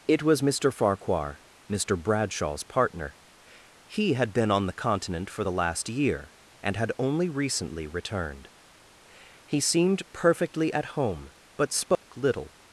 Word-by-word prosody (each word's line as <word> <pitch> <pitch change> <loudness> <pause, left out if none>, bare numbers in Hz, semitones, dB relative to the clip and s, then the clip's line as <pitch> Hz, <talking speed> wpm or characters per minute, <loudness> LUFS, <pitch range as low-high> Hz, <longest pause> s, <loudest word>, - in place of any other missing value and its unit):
It 155 -1 +4
was 155 -3 +5
Mister 140 0 +3
Farquhar, 90 - 0 0.3
Mister 100 -2 +1
Bradshaw's 95 -5 -1
partner; - - -1 0.7
he 210 -6 +1
had 125 -6 0
been 115 -3 +3
on 100 0 +3
the 90 - -4
Continent 95 -5 -2
for 105 - -4
the 95 -3 -1
last 85 0 -1
year, 130 +4 -1 0.3
and 100 0 -1
had 115 0 -1
only 150 +8 +1
recently 130 - -2
returned. 80 -4 -6 1.0
He 150 - 0
seemed 180 +5 +3
perfectly 170 -2 +2
at 150 0 -3
home, 90 - -2 0.2
but - - +1
spoke - - +1
little. - - -1
110 Hz, 140 wpm, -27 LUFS, 90-145 Hz, 1.0 s, was